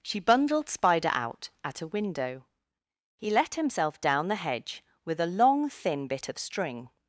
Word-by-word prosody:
She 210 Hz, -, -3 dB
bundled 290 Hz, -, +4 dB
spider 170 Hz, -4 st, +3 dB
out 115 Hz, -1 st, -4 dB
at 145 Hz, +1 st, -7 dB
a 165 Hz, -, -6 dB
window. 140 Hz, -10 st, -4 dB, 0.7 s
He 215 Hz, -1 st, -6 dB
let 225 Hz, +9 st, +3 dB
himself 235 Hz, -, -1 dB
down 145 Hz, +5 st, +2 dB
the 215 Hz, -, +1 dB
hedge 130 Hz, -, -5 dB, 0.2 s
with 165 Hz, 0 st, -5 dB
a 170 Hz, -, +3 dB
long 265 Hz, +11 st, +4 dB
thin 140 Hz, -, -3 dB
bit 135 Hz, 0 st, -5 dB
of -, -, -8 dB
string. 130 Hz, -, -5 dB
170 Hz, 170 wpm, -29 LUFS, 140-225 Hz, 0.7 s, bundled